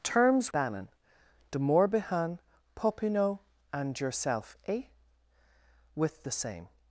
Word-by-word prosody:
"Terms 250 +1 +5
Bannon, 115 -10 -2 0.6
De 140 - -3
Morbihan, 175 +2 +3 0.4
Popinot 205 -2 +1 0.3
and 140 -3 -3
yourself 130 -4 -2
eh?" - - -2 1.1
"With 155 0 -1
the 135 - -7
same." 105 -7 -4
155 Hz, 95 wpm, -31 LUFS, 135-200 Hz, 1.1 s, Terms